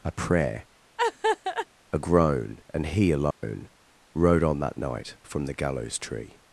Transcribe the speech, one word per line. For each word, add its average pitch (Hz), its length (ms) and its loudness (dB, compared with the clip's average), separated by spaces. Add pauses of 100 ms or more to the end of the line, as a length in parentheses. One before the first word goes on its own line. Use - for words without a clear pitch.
A 82 80 -4
prayer, 69 540 0 (1300)
a 78 60 0
groan, 73 640 2 (120)
and 78 140 -2
he 90 240 2
alone 71 580 -4 (460)
Rode 85 280 6
on 76 160 0
that 71 180 -4
night 62 440 -8
from - 240 -6
the 69 80 -8
gallows 65 460 -4
tree. - 420 -10 (120)